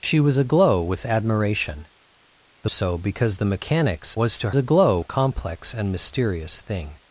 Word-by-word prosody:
She 155 - +3
was 145 -2 +3
aglow 140 - +4
with 90 +2 -5
admiration, 105 -8 -1 0.8
the - - -1
so 90 -1 0
because 100 +3 -2
the 105 - -3
mechanics 130 - -1
was 115 0 +2
to - - -3
aglow 140 - +4
a 85 - -5
complex 135 -11 -2
and 105 -4 -4
mysterious 90 - -1
thing. 80 -8 -9
105 Hz, 150 wpm, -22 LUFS, 90-135 Hz, 0.8 s, aglow